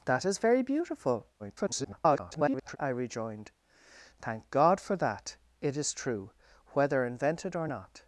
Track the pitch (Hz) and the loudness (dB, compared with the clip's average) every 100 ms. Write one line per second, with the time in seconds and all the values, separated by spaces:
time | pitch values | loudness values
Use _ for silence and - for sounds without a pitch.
0 | - 131 185 196 226 247 254 285 349 311 | 2 2 2 2 4 4 2 -2 -2 -4
1 | - 117 - _ 101 - 202 - 135 98 | -2 -2 -4 _ -14 -6 -4 -4 -8 2
2 | - - 90 160 147 135 - - 143 123 | 4 4 0 0 0 0 -6 -6 -4 -2
3 | 123 117 113 107 107 _ _ _ - - | -4 -4 -6 -8 -14 _ _ _ -20 -20
4 | - _ - 110 - 135 160 190 - 190 | -20 _ -8 -8 -2 6 6 6 0 0
5 | 135 98 - - _ _ 151 139 143 - | 0 -2 -10 -16 _ _ -4 -2 -4 -4
6 | 139 107 95 _ _ _ _ 143 139 139 | -4 -4 -6 _ _ _ _ 0 2 2
7 | 123 123 139 165 190 175 160 120 92 - | 0 0 -2 0 -4 -4 -4 -6 -10 -20